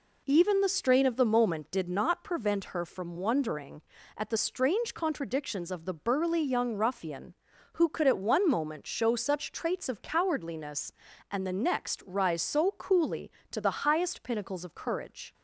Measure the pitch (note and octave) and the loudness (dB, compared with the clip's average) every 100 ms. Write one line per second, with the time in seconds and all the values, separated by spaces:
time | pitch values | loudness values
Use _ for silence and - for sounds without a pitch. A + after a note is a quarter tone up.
0 | _ _ - D4 F4+ G4 G4 - - B3+ | _ _ 2 4 6 4 2 0 4 4
1 | C4+ A#3 A#3 A3 A3 D#3+ D3+ F#3+ F3 F3+ | 4 4 4 6 4 0 -2 -2 0 0
2 | B3+ - - E4+ G#3 G3+ - F3 E3+ - | 0 -2 -2 -2 0 -2 -4 -6 -6 -6
3 | F3 E3+ G3 C4+ A#3 D3+ C#3 D3 _ - | -8 -4 0 0 0 -4 -8 -16 _ -20
4 | - - G#3+ - - - C4 G4+ A#4 - | -20 -8 -4 -2 -4 0 2 2 -2 -2
5 | D#4+ D4+ A#3 C4+ - G3 E3+ F3+ E3+ E3 | -4 -2 -2 -2 -2 -6 -6 -6 -6 -4
6 | - C#4+ E4 E4 C#4+ B3 B3 G#3 A3+ - | -2 0 2 0 0 0 0 0 0 -2
7 | D#3 C3 C3+ - _ - - - E4+ - | -8 -8 -10 -18 _ -20 -20 -2 0 4
8 | C#4 G#3 G3 D4+ G4+ F#3 D#3 D#3 - - | 2 2 2 4 4 2 0 -8 -10 0
9 | A3+ A#3 - D4 - - E4 F#4 - A3+ | 2 2 0 -2 -2 -4 -2 -2 -4 -8
10 | - D#4+ F#4+ C4+ E3 D#3+ D3+ D3 - _ | -2 0 2 0 -2 -6 -6 -8 -8 _
11 | - - _ G3 F#3 F#3 C#4+ - - - | -20 -20 _ -4 -2 0 0 0 -4 -10
12 | - F#3+ F#3 E3+ - D4 F#4 _ - F#4 | -4 0 0 0 0 2 2 _ 2 2
13 | C#4 D#3 D3+ _ _ A3 F#3+ F#3 D4 D#4 | 2 -2 -8 _ _ -2 -2 0 0 2
14 | F4+ - - A3 G3 F#3 E3+ - - F3+ | 0 -6 -4 -4 -4 -8 -8 -8 -4 -4
15 | - - - _ | -6 -14 -18 _